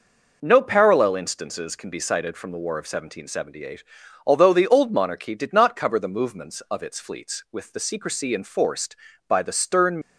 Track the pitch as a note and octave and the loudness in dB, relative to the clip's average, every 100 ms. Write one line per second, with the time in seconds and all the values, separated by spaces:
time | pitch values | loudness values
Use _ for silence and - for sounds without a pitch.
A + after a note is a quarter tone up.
0 | _ _ _ _ D3+ B3 - G#3 G#3+ E3 | _ _ _ _ 4 4 6 4 6 6
1 | G2+ F#2 F2 - D2+ F2+ E2 - G2 E2 | 4 0 -6 -8 -10 -8 -10 -10 -10 -8
2 | - F2+ E2+ - F#2+ F2 E2+ D#2 - F2 | -2 -2 -2 -8 -12 -8 -6 -6 -6 -10
3 | D#2 - C#2+ F2 D2 D2 C#2 D2 _ - | -10 -16 -10 -8 -8 -12 -14 -14 _ -20
4 | - - - C#3+ F#3 F3+ F#3+ C4 B3+ D#3+ | -20 -8 0 6 6 6 4 4 4 0
5 | F#2 E2+ - G#2+ C#3+ G3+ A#3+ - C3 G#2+ | -2 -4 -10 -6 0 2 2 0 -2 -2
6 | F#2+ G2+ B2 G2+ D#2 - - G2+ D2+ - | -2 -4 -4 -6 -14 -14 -8 -8 -8 -12
7 | - C2 - - _ G#2 - G#2+ - G#3+ | -12 -12 -10 -12 _ -12 -10 -8 -8 -6
8 | F3 - C3+ G2+ G2 - A2+ C#2+ - - | -6 -6 -2 -4 -4 0 0 -2 -10 -12
9 | - _ _ F#2+ F2+ - - F#3 F3+ E3+ | -20 _ _ 0 0 -4 0 2 2 0
10 | - | -10